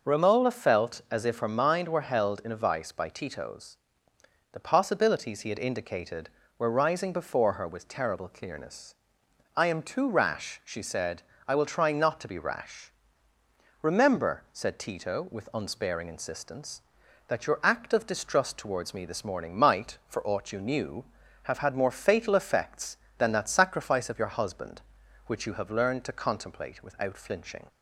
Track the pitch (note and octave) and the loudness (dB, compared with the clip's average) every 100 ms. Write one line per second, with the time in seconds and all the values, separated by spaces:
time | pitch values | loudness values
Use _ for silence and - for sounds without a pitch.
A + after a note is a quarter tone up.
0 | - D3 F3+ A#3 B3+ A#3+ D3+ G#2+ A#2+ - | 2 6 6 6 4 4 6 6 4 -4
1 | _ A#2 A#2 A2+ A2 A2 C#3 E3+ E3+ D#3+ | _ 0 0 0 -2 2 4 2 0 -2
2 | B2+ B2 G#2 G2+ A2+ A2 G#2+ D#2+ - - | 2 2 2 0 -6 0 0 0 -4 -6
3 | D#2+ - C#3+ - A#1+ G1+ - - _ _ | -6 -6 -8 -6 -8 -10 -18 -20 _ _
4 | _ _ _ _ _ - - E3 F#3+ E3+ | _ _ _ _ _ -16 4 4 4 2
5 | A3 F#3 - G2+ A2 G#2 B2+ A2+ - F#2+ | 2 2 -2 -8 -6 -2 -2 -4 -6 -8
6 | E2+ E2 D#2+ _ _ _ A#2 A#2+ D3+ F3 | -6 -10 -10 _ _ _ 0 2 2 0
7 | F#3+ F3 - C3 G#2+ F#2+ F2 F2 - - | -2 -4 0 4 4 2 -6 -8 -12 -4
8 | B2 F#2 F2+ - F#2 D2+ A#1+ - - _ | -4 -4 -8 -12 -12 -10 -12 -16 -20 _
9 | _ _ _ _ _ - E3+ D#3+ - - | _ _ _ _ _ 0 2 0 -4 -2
10 | C4+ F3 F#2 D2+ - - - A2+ F#2+ G#2 | 2 4 4 0 -10 -14 -12 -10 -4 -2
11 | F2 F2 _ _ - C#3 D3 - D#3 D3 | -2 -4 _ _ 0 0 0 2 2 4
12 | D#3 D3+ A2 F2+ D2 - - - - _ | 2 0 -10 -6 -6 -6 -10 -18 -20 _
13 | _ _ _ _ _ _ _ _ D#3 F#3 | _ _ _ _ _ _ _ _ 2 6
14 | C#4 G#3+ G2 C#2 _ - G#2 - - F#2 | 6 6 2 -2 _ -4 -4 -4 -10 -8
15 | F#2 G#2+ F#3 A2+ - A2+ G2 - F#2+ E2+ | -4 -4 -6 -10 -6 -6 -6 -4 -2 -2
16 | E2+ D#2+ - D#2+ - G2 D3 - _ _ | -6 -10 -10 -10 -12 -12 -12 -14 _ _
17 | _ _ - A#2+ - D3 F#3 A#3 - A3 | _ _ -6 -4 0 2 2 0 0 0
18 | - C3+ - D3 B2+ - G#2+ F#2 E2+ G2+ | 0 -8 0 0 0 -8 -6 -6 -4 -8
19 | F2 E2+ G#2+ F2+ E2 F#2+ C#3+ F#2+ - - | -8 -8 -6 -6 -6 4 4 4 -4 -16
20 | _ - - G2+ - G2+ G2 C#3+ D2+ D#2+ | _ -6 -2 -2 -4 -8 -4 -2 -4 -8
21 | - _ - - - C3 D3 C3 B2+ - | -14 _ -20 -12 -6 0 0 2 0 4
22 | - A3 A3 G3 - G#2+ - - - - | 4 4 4 2 4 0 0 -10 -12 -12
23 | _ _ A#2 A2 G#2 - F#3 E3 - C3 | _ _ 2 2 2 4 4 2 0 0
24 | B2 A#2 G#2 - G2+ - A1 - - - | 0 -4 -2 -2 -4 -4 -14 -14 -20 -20
25 | - - - A2 A#2 G#2 F#2+ A2 B2 C3 | -20 -20 -8 -6 -4 -6 -4 0 0 0
26 | - - C3 G#2+ F2+ - D2 - - - | -6 -4 -2 -2 -6 -10 -10 -10 -18 -6
27 | G2+ F#2+ - F#2+ - - - _ | -6 -6 -8 -8 -8 -16 -16 _